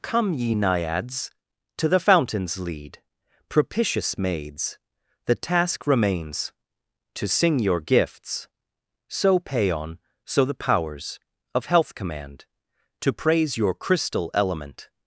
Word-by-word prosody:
"Come, 230 Hz, -6 st, 0 dB
ye 120 Hz, -5 st, -1 dB
Naiads! 95 Hz, +5 st, -1 dB, 0.5 s
to 155 Hz, -, 0 dB
the 185 Hz, +1 st, +5 dB
fountains 120 Hz, -, +3 dB
lead! 80 Hz, -5 st, -8 dB, 0.5 s
Propitious 210 Hz, +9 st, +1 dB
maids! 75 Hz, -6 st, -3 dB, 0.5 s
the 120 Hz, -, +4 dB
task 175 Hz, +1 st, 0 dB
remains 95 Hz, -, +1 dB, 0.6 s
to -, -, -3 dB
sing 155 Hz, -, +3 dB
Your 95 Hz, -7 st, +2 dB
gifts 75 Hz, -, 0 dB, 0.6 s
(so 190 Hz, -2 st, +3 dB
Paeon, 90 Hz, -, -2 dB, 0.3 s
so 135 Hz, -, +2 dB
the 140 Hz, -, -3 dB
powers 75 Hz, -, -1 dB, 0.3 s
of -, -, -1 dB
Health 170 Hz, -2 st, +3 dB
Command), 75 Hz, -, -8 dB, 0.5 s
to -, -, +2 dB
praise 160 Hz, -5 st, +1 dB
your 100 Hz, -5 st, +2 dB
crystal 170 Hz, -, 0 dB
element. 90 Hz, -8 st, -2 dB
105 Hz, 115 wpm, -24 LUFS, -, 0.6 s, the